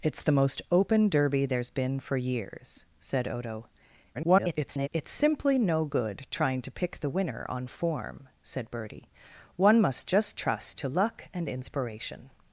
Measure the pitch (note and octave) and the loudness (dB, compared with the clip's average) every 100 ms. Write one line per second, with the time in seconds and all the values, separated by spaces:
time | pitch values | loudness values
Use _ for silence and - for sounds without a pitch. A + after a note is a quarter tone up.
0 | D#3 - - C#3+ C3+ - - F3+ G3 A3 | -2 0 2 4 4 0 2 2 4 4
1 | G#3+ D3+ D3 C3+ C3+ B2 A#2+ - B2+ C3+ | 4 4 4 2 2 0 0 -2 -2 -2
2 | - C3 B2+ B2 - - - - - _ | -2 -2 0 -2 -4 -10 -12 -14 -16 _
3 | - C3+ A#2+ A#2+ A#2+ A2 - _ _ _ | -4 -2 -2 -4 -4 -8 -10 _ _ _
4 | _ C#3+ E3 F#3+ F3 D#3 C#3+ C#3 C#3 D#3+ | _ -4 4 4 4 -2 -4 -4 -2 -2
5 | - - D4+ D#4 C#4 C4+ G3 D#3+ D#3 C#3 | 0 2 4 4 2 2 2 2 2 0
6 | A2 G2 - - C#3+ C3 C3 - F3+ - | -2 -6 -10 -2 0 0 -6 -4 -6 -4
7 | C#3+ E3 F3 A2+ - B2+ B2+ - E3+ C#3+ | -4 -2 -2 -4 -6 -6 -8 -4 -2 -2
8 | C2 B1+ C3+ _ - - A2+ A#2 A2 C#2+ | -6 -12 -18 _ -6 -6 -6 -8 -8 -12
9 | - _ - - - - F#3+ A3+ E3+ - | -18 _ -20 -20 -18 4 6 6 4 0
10 | - F#3+ G#3+ - - A2 - - C3+ D#3 | 2 2 2 -4 -2 -2 -4 -4 -2 0
11 | A3 - - F3+ E3 B2+ - D3 A#2+ A2 | 0 -2 -10 -6 -4 -4 -4 -4 -4 -6
12 | - - C3+ _ _ | -10 -10 -16 _ _